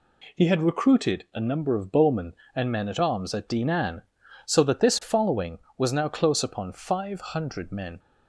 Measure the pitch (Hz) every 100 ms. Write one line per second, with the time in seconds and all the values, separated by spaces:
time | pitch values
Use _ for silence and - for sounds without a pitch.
0 | _ _ - - 165 180 165 - 269 262
1 | - 92 - 107 113 147 143 113 95 143
2 | 156 113 87 - - 131 127 113 101 101
3 | 170 107 90 107 - 117 127 170 104 82
4 | _ _ - - - - 139 127 247 -
5 | - 220 214 117 85 82 _ - 131 139
6 | 151 - 160 143 123 - 92 - - 185
7 | 196 190 - 160 156 - 87 101 90 87
8 | _ _